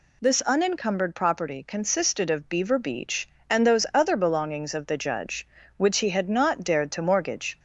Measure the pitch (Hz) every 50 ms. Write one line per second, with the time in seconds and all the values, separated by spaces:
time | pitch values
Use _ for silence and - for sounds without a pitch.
0 | _ _ _ _ 220 262 254 - - - 262 302 349 370 359 - - 220 202 185
1 | 185 175 165 - 190 170 170 - 170 151 139 135 - - - 208 214 - - 320
2 | 349 - - - 185 160 160 151 147 _ 170 175 185 196 262 269 233 143 120 123
3 | - - - - - _ _ _ _ _ 220 226 233 240 233 226 208 - - 269
4 | 311 392 339 214 180 170 160 156 151 156 151 147 151 147 - 156 143 - - 139
5 | - 147 123 101 87 - - - - _ _ - - - _ - 190 202 202 -
6 | 226 202 175 190 185 180 214 240 277 320 - - 180 180 165 151 147 143 - 170
7 | 165 175 190 196 156 135 110 - - - - _